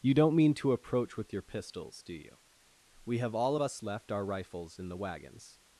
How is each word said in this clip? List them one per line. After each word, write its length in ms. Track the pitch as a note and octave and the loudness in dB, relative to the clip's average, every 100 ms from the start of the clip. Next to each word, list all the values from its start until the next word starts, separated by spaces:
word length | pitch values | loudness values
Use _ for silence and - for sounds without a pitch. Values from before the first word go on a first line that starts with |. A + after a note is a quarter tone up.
"You 120 | C3 | 4
don't 220 | C#3 D#3 | 6 6
mean 180 | E3 D3+ | 8 6
to 160 | C#3+ C#3 | 6 2
'approach' 440 | B2 - B2+ A#2 | 0 0 -2 -2
with 160 | - G#2+ | -6 -6
your 120 | G2+ | -8
pistols, 580 | - A2 - F#2 D#2 - | -8 -10 -10 -12 -12 -16
do 120 | - | -14
you? 260 | E2 - - _ _ _ _ _ - | -14 -14 -20 _ _ _ _ _ -14
We 140 | - A#2+ | -4 -2
have 160 | A#2+ | -2
all 200 | A2 B2+ D3 | 0 0 0
us 220 | C#3 - | -2 -4
left 300 | G#2+ G#2 - | -8 -8 -6
our 140 | G#2 G2 | -4 -4
rifles 520 | F#2+ F#2 F2 E2+ - | -6 -6 -10 -12 -10
in 100 | F#2 | -10
the 80 | F2+ | -6
wagons." 640 | G2 D#2+ C#2 A2 - - _ | -8 -8 -14 -20 -20 -20 _